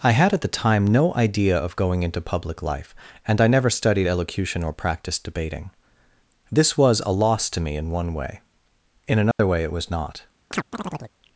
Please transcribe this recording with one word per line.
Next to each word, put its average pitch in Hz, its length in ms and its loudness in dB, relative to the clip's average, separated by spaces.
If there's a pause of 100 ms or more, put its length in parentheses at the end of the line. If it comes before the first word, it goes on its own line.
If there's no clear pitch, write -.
I 123 80 4
had 165 220 4
at 185 80 -2
the - 60 -4
time 104 400 2
no 135 260 4
idea 104 420 2
of 85 200 -4
going 90 260 0
into 85 200 -4
public 85 420 -6
life, 73 320 -8 (320)
and 107 120 2
I 113 80 6
never 127 220 4
studied 101 380 2
elocution 87 580 -2
or 80 80 -2
practiced - 540 -6
debating. 82 460 -8 (800)
This 151 280 2
was 123 240 4
a 101 100 -2
loss 107 400 2
to 87 100 -4
me 76 140 -2
in 78 160 -4
one 85 220 -2
way. 71 260 -8 (680)
In 110 120 2
another 107 260 2
way 87 180 0
it 80 100 -4
was 85 180 -6
not. 82 320 -6 (1120)